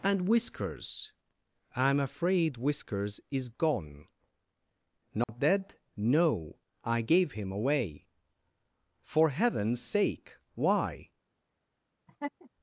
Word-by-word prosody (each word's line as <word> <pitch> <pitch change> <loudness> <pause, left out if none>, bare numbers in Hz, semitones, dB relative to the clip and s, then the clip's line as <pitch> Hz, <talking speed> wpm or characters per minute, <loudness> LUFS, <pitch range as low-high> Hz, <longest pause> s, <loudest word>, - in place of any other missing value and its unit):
"And 195 -2 +1
Whiskers?" 235 - -1 0.6
"I'm 135 +2 +3
afraid 165 +1 +1
Whiskers 105 -7 -1
is 130 -3 -2
gone." 80 - -2 1.1
"Not 120 +1 -3
dead?" 190 +7 +2 0.2
"No. 120 - +2 0.3
I 115 0 0
gave 170 +4 +3
him 100 -3 -5
away." 110 - -1 1.0
"For 160 +1 +3
Heaven's 130 - +1
sake! 205 - +1 0.2
Why?" - - 0
135 Hz, 85 wpm, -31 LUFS, 110-175 Hz, 1.1 s, I'm